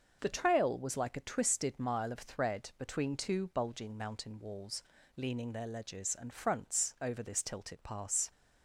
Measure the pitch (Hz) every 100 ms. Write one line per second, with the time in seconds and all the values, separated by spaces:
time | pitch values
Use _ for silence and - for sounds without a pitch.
0 | _ _ - - 359 339 147 120 131 135
1 | 123 - - - 123 - 139 - 123 117
2 | 113 120 - - 123 101 - - 170 -
3 | 139 139 - 190 190 - 117 117 110 107
4 | 107 107 110 107 107 101 101 - - -
5 | - - 131 120 117 110 117 113 113 95
6 | 98 - 240 - 233 143 - - - -
7 | 131 120 101 98 - 98 - - - 104
8 | 98 - - _ _ _